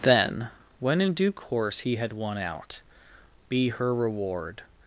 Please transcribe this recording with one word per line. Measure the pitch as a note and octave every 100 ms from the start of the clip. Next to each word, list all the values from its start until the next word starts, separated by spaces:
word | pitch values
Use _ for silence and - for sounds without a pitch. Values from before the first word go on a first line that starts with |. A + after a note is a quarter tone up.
Then, | C3 A#2+ - - A#2+ - - _
when | B2+ E3
in | F#3+
due | F3 G3
course | G3 - A#2+ G#2+ -
he | B2+ A#2
had | A#2
won | A2 G#2+ G#2
out, | F2 D#2+ - - - - - - - - -
be | B2+ B2+
her | A2+ B2
reward. | A#2+ A#2 G#2 G2 F2+ E2 G2+ - -